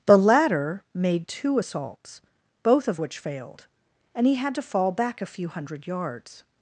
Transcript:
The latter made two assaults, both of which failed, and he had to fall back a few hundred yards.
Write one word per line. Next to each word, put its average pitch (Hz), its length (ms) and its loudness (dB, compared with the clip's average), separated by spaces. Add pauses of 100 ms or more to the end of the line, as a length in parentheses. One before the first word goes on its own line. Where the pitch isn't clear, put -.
The 202 100 10
latter 196 640 2 (120)
made 175 320 0
two 277 320 -2
assaults, - 640 -8 (420)
both 262 240 4
of 165 140 -4
which 156 180 -6
failed, - 480 -10 (480)
and 240 140 2
he 277 80 4
had 262 200 -4
to 302 60 -4
fall 190 300 -2
back 233 300 -4
a 190 100 -8
few 175 160 -8
hundred 147 400 -10
yards. 175 560 -10 (180)